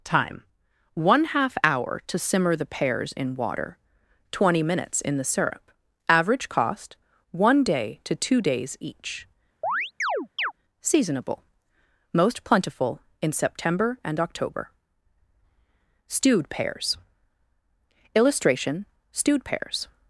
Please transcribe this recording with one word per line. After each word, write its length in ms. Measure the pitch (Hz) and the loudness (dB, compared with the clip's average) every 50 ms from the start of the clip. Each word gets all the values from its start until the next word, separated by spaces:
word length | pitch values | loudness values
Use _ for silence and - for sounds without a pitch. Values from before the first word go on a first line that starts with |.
| _ | _
Time. 400 | - 165 147 120 - - - _ _ _ _ _ _ _ _ _ _ _ | 0 0 0 0 0 -8 -16 _ _ _ _ _ _ _ _ _ _ _
One 320 | 170 156 180 233 285 320 | 0 4 4 4 4 4
half 320 | 302 - 285 269 254 - - - | 2 0 0 0 0 0 2 2
hour 380 | 156 143 127 - - - - _ | 2 2 0 -2 -4 -6 -8 _
to 120 | - - 180 | -6 -4 -4
simmer 360 | - - - 190 180 175 170 | -2 0 0 2 2 2 0
the 100 | 156 147 | 0 -4
pears 480 | _ - - 147 131 117 107 107 - - | _ -4 -2 0 0 0 -2 -4 -6 -6
in 220 | - 135 127 131 | -6 -4 -4 -4
water, 420 | 127 120 101 71 - 73 - - _ _ _ _ _ _ _ _ _ _ _ | -4 -4 -4 -2 -4 -6 -8 -10 _ _ _ _ _ _ _ _ _ _ _
twenty 320 | - - 208 180 170 165 156 | 0 4 4 4 4 4 2
minutes 360 | 156 180 151 - - - - | 0 -2 -2 -4 -4 -6 -4
in 180 | - - 143 | -2 -2 -2
the 60 | 139 262 | -2 -2
syrup. 480 | - - 202 165 - - - _ _ _ _ _ _ _ _ _ - | -2 0 0 0 -2 -4 -8 _ _ _ _ _ _ _ _ _ 4
Average 400 | 165 165 165 190 254 269 - - | 4 4 6 2 0 0 -2 -2
cost, 480 | - - 117 117 214 - - - - _ _ _ _ _ _ _ | 0 0 0 0 -2 -6 -12 -20 -20 _ _ _ _ _ _ _
one 320 | - 165 196 226 269 285 269 | -2 2 4 6 6 6 4
day 360 | 208 160 131 110 107 - _ _ | 2 0 0 -2 -6 -10 _ _
to 100 | - 165 | -6 -4
two 260 | - - - 262 247 | -4 0 0 0 2
days 340 | 196 151 131 120 120 139 - _ | 2 0 -2 -2 -4 -8 -10 _
each. 480 | - 151 - _ - - - - - _ _ _ _ _ _ _ - 784 - - 855 784 _ _ - 906 719 453 277 - _ - - - - _ _ _ _ _ | -12 -14 -14 _ -14 -12 -12 -12 -16 _ _ _ _ _ _ _ -6 -4 -4 -4 -6 -8 _ _ -6 -4 -4 -4 -6 -8 _ -6 -6 -6 -6 _ _ _ _ _
Seasonable. 600 | - - - 320 240 175 139 127 - - - - _ _ _ _ _ _ _ _ _ _ _ _ _ _ - | -4 0 2 2 2 0 -4 -6 -6 -8 -10 -10 _ _ _ _ _ _ _ _ _ _ _ _ _ _ 2
Most 300 | 165 175 233 - - _ | 2 2 2 0 -4 _
plentiful 560 | - 240 196 - 156 - - 131 120 135 - _ _ _ _ | 2 2 2 2 -2 -4 -2 -2 -2 -2 -6 _ _ _ _
in 100 | - 156 | -4 -4
September 680 | 147 - 147 - _ - - 170 170 180 220 233 247 _ - | -2 -2 -2 -2 _ -2 -2 -2 0 0 -2 -2 -4 _ -8
and 160 | 170 156 160 | -6 -4 -4
October. 520 | 170 175 - - 135 - - - - - _ _ _ _ _ _ _ _ _ _ _ _ _ _ _ _ _ _ _ _ _ _ _ _ _ _ _ | -4 -4 -4 -6 -6 -6 -6 -10 -12 -12 _ _ _ _ _ _ _ _ _ _ _ _ _ _ _ _ _ _ _ _ _ _ _ _ _ _ _
STEWED 420 | _ - - - 269 247 180 - _ | _ -6 0 2 4 4 4 0 _
PEARS. 480 | - - 120 - - - - - - - _ _ _ _ _ _ _ _ _ _ _ _ _ _ _ _ _ _ _ _ _ _ _ | -6 -6 -4 -6 -6 -6 -6 -6 -6 -6 _ _ _ _ _ _ _ _ _ _ _ _ _ _ _ _ _ _ _ _ _ _ _
Illustration: 720 | 220 233 277 285 - - 156 127 - - - 143 180 208 _ _ _ _ _ | 4 4 4 2 2 2 2 2 2 -2 -4 -4 -6 -8 _ _ _ _ _
STEWED 320 | _ - - 285 294 269 - | _ 0 0 2 2 0 -2
PEARS. 440 | - - - - - - - - - _ _ _ | -4 -6 -6 -6 -8 -8 -10 -10 -12 _ _ _